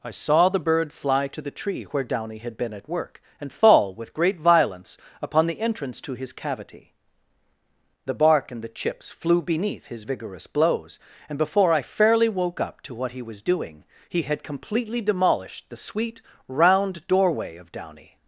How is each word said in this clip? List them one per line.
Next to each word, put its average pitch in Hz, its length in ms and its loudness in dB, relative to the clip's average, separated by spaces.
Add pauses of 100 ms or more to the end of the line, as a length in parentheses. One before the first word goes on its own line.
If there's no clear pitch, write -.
I 123 80 -10
saw 160 380 4
the 185 100 0
bird 160 320 0
fly 139 360 0
to 139 160 -10
the 139 140 -10
tree 170 260 -6
where 135 200 -4
downy 113 360 -6
had 113 180 -8
been 117 160 -4
at 104 160 -14
work, 156 320 -6 (180)
and 143 120 -10
fall 123 420 6
with 110 220 -12
great 175 240 0
violence 147 580 2 (240)
upon 156 240 2
the 160 140 -4
entrance 208 420 -4
to 139 120 -8
his 127 200 -6
cavity. 117 600 -10 (1120)
The 131 100 -4
bark 151 340 4
and 117 140 -8
the 113 120 -12
chips - 360 -4
flew 170 320 0
beneath 160 440 -4
his 110 180 -10
vigorous 104 440 -8
blows, 143 540 0 (280)
and 147 80 -6
before 165 360 2
I 151 80 2
fairly 226 480 2
woke 180 320 -4
up 92 220 -6
to 120 120 -12
what 120 160 -4
he 127 100 -10
was 110 200 -10
doing, 107 420 -2 (260)
he 175 140 -2
had 151 180 -4
completely 214 600 -4
demolished 180 680 0
the 117 80 -10
sweet, 226 440 -4 (260)
round 185 640 2
doorway 139 480 2
of 87 160 -18
downy. 80 420 -12 (120)